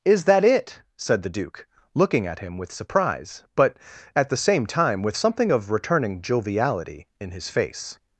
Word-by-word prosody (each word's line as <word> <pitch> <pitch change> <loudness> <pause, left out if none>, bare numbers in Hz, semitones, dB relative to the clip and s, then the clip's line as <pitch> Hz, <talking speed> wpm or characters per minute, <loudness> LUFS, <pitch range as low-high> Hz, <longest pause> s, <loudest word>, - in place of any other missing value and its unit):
"Is 200 -2 +5
that 195 0 +6
it?" 440 - +3
said - - 0
the - - -5
Duke, 440 -1 -9 0.3
looking 190 - +2
at 85 0 -8
him 90 -2 -11
with 90 - -10
surprise, - - -2
but - - +4 0.4
at 140 -1 +2
the 130 - -1
same 195 - +2
time 105 - +1
with 105 0 -2
something 230 +1 +1
of 105 -2 0
returning 110 - -1
joviality 105 0 -2
in 95 -3 -10
his 90 -3 -9
face. - - -4
125 Hz, 175 wpm, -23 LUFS, -, 0.4 s, that